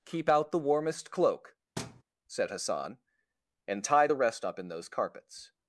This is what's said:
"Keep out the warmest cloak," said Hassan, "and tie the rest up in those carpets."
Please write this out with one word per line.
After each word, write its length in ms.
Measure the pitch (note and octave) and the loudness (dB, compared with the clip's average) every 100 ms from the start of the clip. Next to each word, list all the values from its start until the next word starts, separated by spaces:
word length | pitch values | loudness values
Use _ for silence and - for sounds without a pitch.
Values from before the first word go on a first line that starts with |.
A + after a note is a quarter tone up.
"Keep 220 | - E3 D#3+ | -6 -2 4
out 240 | D3+ D3+ | 4 4
the 60 | F3 | 0
warmest 540 | C#3+ D3 D#3+ D#3+ - | 2 2 0 -6 -8
cloak," 440 | - E3+ - - _ _ - - - _ _ | 2 2 2 -10 _ _ -10 -10 -16 _ _
said 260 | _ - F#2 | _ -6 -4
Hassan, 480 | G2 - D#2 C#2+ B2 _ _ _ _ _ _ - | -4 -4 -4 -6 -12 _ _ _ _ _ _ -6
"and 160 | G2+ | -6
tie 240 | G#2 D3 | 2 4
the 120 | D3 C#3+ | 4 4
rest 280 | A#2+ - | 2 0
up 140 | F#2 F2 | -8 -6
in 100 | F2+ | -10
those 200 | E2 E2+ | -10 -8
carpets." 640 | - F#2+ - _ - - _ | -4 -4 -6 _ -20 -20 _